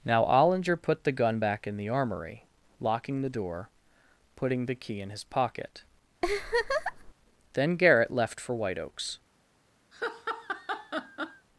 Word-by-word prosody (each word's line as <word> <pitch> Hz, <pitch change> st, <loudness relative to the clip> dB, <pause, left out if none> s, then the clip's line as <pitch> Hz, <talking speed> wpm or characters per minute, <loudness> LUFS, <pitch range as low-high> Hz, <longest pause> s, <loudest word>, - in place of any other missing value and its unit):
Now 115 Hz, -1 st, +5 dB
Ollinger 175 Hz, +4 st, +5 dB
put 155 Hz, -1 st, 0 dB
the 150 Hz, -, +3 dB
gun 115 Hz, -4 st, +2 dB
back 105 Hz, -1 st, -1 dB
in 105 Hz, 0 st, -5 dB
the 105 Hz, +1 st, -5 dB
armory, 130 Hz, -1 st, -2 dB, 0.3 s
locking 115 Hz, +5 st, -1 dB
the 135 Hz, -, -1 dB
door, 90 Hz, -9 st, -6 dB, 0.7 s
putting 130 Hz, -2 st, -1 dB
the 130 Hz, -, -2 dB
key 110 Hz, -4 st, -8 dB
in 95 Hz, -, -10 dB
his 105 Hz, 0 st, -10 dB
pocket. -, -, -3 dB, 1.7 s
Then 155 Hz, +7 st, +2 dB
Garrett 165 Hz, -10 st, +8 dB
left 115 Hz, -3 st, 0 dB
for 125 Hz, -, -4 dB
White 115 Hz, -3 st, -2 dB
Oaks. -, -, -6 dB
125 Hz, 125 wpm, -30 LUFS, 110-140 Hz, 1.7 s, Garrett